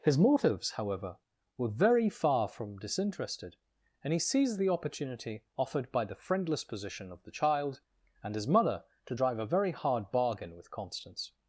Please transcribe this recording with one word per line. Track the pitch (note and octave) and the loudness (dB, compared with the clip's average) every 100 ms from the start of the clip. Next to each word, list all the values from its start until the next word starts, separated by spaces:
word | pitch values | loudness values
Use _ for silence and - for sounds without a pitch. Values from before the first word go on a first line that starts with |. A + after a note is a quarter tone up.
His | - C3+ | 4 6
motives, | A3 D4 D3+ G2 - | 6 6 4 2 -4
however, | - G#2 F#2+ F#2+ E2 _ _ _ - | -4 -4 -2 -6 -10 _ _ _ -4
were | A#2+ | -2
very | G#2+ G#3 A#3+ A3 | 4 6 6 4
far | - D3+ B2+ G#2 | 2 2 2 0
from | - G#2+ G2 | -4 -10 -8
disinterested, | G#2 - G3+ - - - F2+ _ _ _ _ _ | -6 -2 -2 -4 -8 -8 -12 _ _ _ _ _
and | C#3+ | -2
he | E3+ | -2
seized | - C4+ C4+ G3+ | 2 2 2 2
the | F#3+ | 0
opportunity | F3 D3 - C3+ B2 A#2+ G#2+ _ - | 0 -2 -4 -6 -6 -8 -8 _ -4
offered | C3 C#3+ B2+ | -2 -2 -2
by | B2 | -2
the | G#2+ | -2
friendless | - - F#3 E3+ D3+ | -8 -2 -2 0 -2
position | - G#2 G2 - F#2+ | -4 -8 -8 -10 -12
of | F2+ | -14
the | - | -16
child | - D3+ D3 C#3+ C3 _ _ _ _ | 0 0 2 -2 -8 _ _ _ _
and | G#2 | -6
his | G#2+ G#2+ | -4 4
mother | G3+ F3+ G2 - _ | 4 4 -2 -8 _
to | - | -8
drive | A#2+ C3 A2+ | 0 0 0
a | A2 | -2
very | E3+ G3 | 0 0
hard | D3 C#3+ B2 G2+ | -2 0 0 0
bargain | B2 B2 G#2+ F2 E2+ | 0 0 -2 -10 -14
with | - | -12
Constance. | - F#2+ - G2 F2 - _ | -10 -8 -10 -12 -12 -14 _